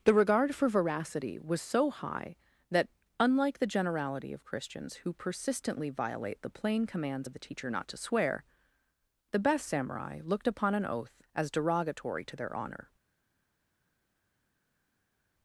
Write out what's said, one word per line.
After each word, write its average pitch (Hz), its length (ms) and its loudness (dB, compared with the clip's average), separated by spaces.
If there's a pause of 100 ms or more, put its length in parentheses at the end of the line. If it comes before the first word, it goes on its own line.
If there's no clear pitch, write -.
The 220 100 8
regard 214 420 6
for 277 120 2
veracity 156 680 0
was 160 240 -2
so 269 300 2
high - 440 -6 (360)
that, 170 180 4 (300)
unlike 269 400 4
the 247 80 2
generality 147 680 0
of 147 100 -12
Christians - 540 -8
who 175 160 -6
persistently - 800 -4
violate 117 500 -4
the - 80 -6
plain 220 380 0
commands 135 420 -4
of 135 60 -10
the - 60 -16
Teacher - 300 -10
not 107 200 -2
to - 80 -12
swear, - 480 0 (880)
the 202 80 2
best 277 260 2
samurai 143 560 -4
looked 175 240 0
upon 202 280 2
an 202 100 0
oath - 380 -6 (120)
as 156 160 -2
derogatory 156 760 0
to - 120 -12
their - 180 -6
honor. - 360 -8 (2500)